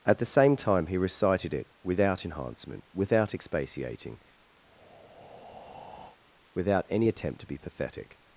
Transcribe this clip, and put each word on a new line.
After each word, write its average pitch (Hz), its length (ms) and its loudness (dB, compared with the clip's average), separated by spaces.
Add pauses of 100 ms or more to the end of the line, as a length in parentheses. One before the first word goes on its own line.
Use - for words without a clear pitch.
At 113 140 4
the 120 80 -4
same 139 300 6
time 92 320 2
he 92 100 -2
recited 92 560 2
it 69 140 -4 (160)
without 92 420 2
enhancement, 64 680 -10
without 104 440 2
expatiating, 65 840 -6 (2250)
without 92 360 0
any 110 180 2
attempt 85 360 -2
to - 40 -16
be 71 120 -10
pathetic. - 600 -10 (180)